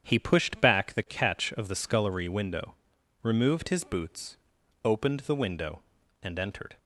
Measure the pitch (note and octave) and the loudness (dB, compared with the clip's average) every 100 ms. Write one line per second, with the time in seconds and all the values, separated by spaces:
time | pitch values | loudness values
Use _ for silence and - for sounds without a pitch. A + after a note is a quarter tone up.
0 | - A#2 - E3+ - A2 B2+ G2 - - | 2 0 4 4 2 4 6 6 0 -4
1 | - - A2+ E2+ - - G2 F#2+ - A2+ | -4 0 0 0 -6 -6 -6 -6 0 2
2 | G#2 F#2 F2 G2+ G2 E2 - - _ _ | 2 -2 -2 -2 -2 -4 -8 -16 _ _
3 | _ _ A2+ A2+ B2+ E3 - F#3 - F2+ | _ _ 0 2 2 0 -2 -4 -2 -6
4 | E2 - - - _ _ _ _ A#2 G#2+ | -6 -10 -16 -18 _ _ _ _ 0 2
5 | C#3 C#3+ - D3 G#2+ F2 D#2 D#2 _ _ | 0 -2 -2 -2 -2 -2 -6 -8 _ _
6 | _ _ F#2+ F2 F#2+ - - - | _ _ -8 -4 -6 -8 -16 -16